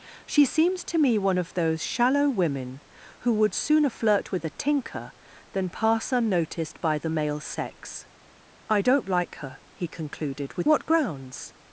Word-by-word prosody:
"She 295 Hz, -1 st, +5 dB
seems 345 Hz, +7 st, +1 dB
to 335 Hz, -, -2 dB
me 255 Hz, -8 st, +4 dB
one 195 Hz, -2 st, +1 dB
of 180 Hz, -1 st, -3 dB
those 160 Hz, -3 st, 0 dB
shallow 275 Hz, +4 st, +2 dB
women 140 Hz, -, -2 dB, 0.4 s
who 240 Hz, -1 st, +1 dB
would 215 Hz, 0 st, +3 dB
sooner 305 Hz, -1 st, +3 dB
flirt 215 Hz, -4 st, +1 dB
with 185 Hz, -3 st, -2 dB
a 160 Hz, -, -2 dB
tinker 280 Hz, -4 st, -3 dB, 0.4 s
than 190 Hz, -1 st, -2 dB
pass 225 Hz, +6 st, 0 dB
unnoticed 175 Hz, -9 st, -1 dB
by 155 Hz, -2 st, +1 dB
the 160 Hz, +2 st, -4 dB
male 150 Hz, -2 st, -1 dB
sex. -, -, -7 dB, 0.6 s
I 210 Hz, -2 st, +4 dB
don't 250 Hz, -1 st, +2 dB
like 180 Hz, -1 st, 0 dB
her," 135 Hz, -2 st, -10 dB
he 175 Hz, -, -5 dB
concluded, 145 Hz, -3 st, -6 dB
with 180 Hz, -, 0 dB
what 305 Hz, 0 st, +4 dB
grounds?" 165 Hz, -, -1 dB
195 Hz, 165 wpm, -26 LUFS, 160-255 Hz, 0.6 s, She